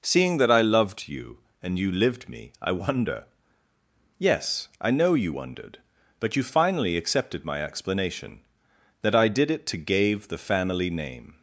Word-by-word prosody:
"Seeing 180 -1 +4
that 130 - +4
I 115 -1 +8
loved 110 -2 +2
you 65 -4 -11 0.2
and 90 0 -4
you 95 +1 -1
lived 120 +7 0
me, - - -15
I - - -1
wonder" 120 +7 -2 0.9
"Yes, - - +1
I - - -1
know 170 +7 +4
you 85 - +1
wondered, 70 -4 -11 0.4
but 110 +1 -2
you 135 - +2
finally 150 - +1
accepted 85 - -2
my - - -4
explanation 95 -2 -5 0.6
that 105 +1 +1
I 110 -1 +6
did 145 +8 +1
it 160 - -4
to - - -2
gave 100 +4 0
the - - -6
family 90 -2 -1
name." 75 -8 -8
100 Hz, 165 wpm, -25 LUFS, 90-125 Hz, 0.9 s, I